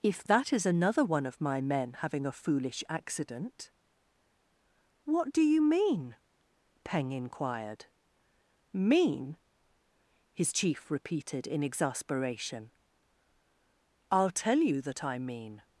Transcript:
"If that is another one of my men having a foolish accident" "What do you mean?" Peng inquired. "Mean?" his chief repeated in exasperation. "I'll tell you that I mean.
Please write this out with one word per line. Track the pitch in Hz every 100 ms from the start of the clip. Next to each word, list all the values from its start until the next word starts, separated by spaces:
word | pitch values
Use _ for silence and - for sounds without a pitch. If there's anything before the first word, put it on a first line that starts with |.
"If | 214 180
that | - 220 269
is | 247
another | - 175 180 226
one | 233 156 131
of | -
my | 147 135
men | 135 139 123
having | 127 160 147
a | 139
foolish | - - 139 131 - -
accident" | 160 - - 156 120 214 - - _ _ _ _ _ _ _ _ _ _ _ _ _
"What | - 320 311
do | 320
you | 302 311
mean?" | 302 339 415 208 127 - _ _ _ _ _ _
Peng | - 170 131
inquired. | 135 123 - 135 117 107 107 - _ _ _ _ _ _ _ _
"Mean?" | 196 196 320 330 - 135 160 _ _ _ _ _ _ _ _ _
his | - 170
chief | - 190 143 -
repeated | 143 - 160 - 135
in | - 147
exasperation. | 143 - 143 - - 135 131 117 - 117 110 _ _ _ _ _ _ _ _ _ _ _ _ _ _
"I'll | 190 190
tell | - 220 285
you | 302 139
that | 139 127
I | 143 123
mean. | 127 120 110 104 _ _